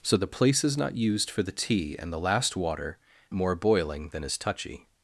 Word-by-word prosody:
So -, -, +4 dB
the -, -, -2 dB
place 135 Hz, +1 st, +4 dB
is 145 Hz, -2 st, +2 dB
not -, -, -2 dB
used 105 Hz, -2 st, +2 dB
for 105 Hz, -, -1 dB
the 95 Hz, -, -7 dB
tea 95 Hz, -8 st, -1 dB
and 85 Hz, +2 st, -8 dB
the 80 Hz, -, -5 dB
last 95 Hz, +9 st, +2 dB
water 85 Hz, -4 st, -4 dB, 0.4 s
more 95 Hz, -1 st, 0 dB
boiling 80 Hz, -6 st, +1 dB
than 80 Hz, -2 st, -8 dB
is 65 Hz, -, -1 dB
touchy. -, -, -6 dB
95 Hz, 215 wpm, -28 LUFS, 80-110 Hz, 0.4 s, So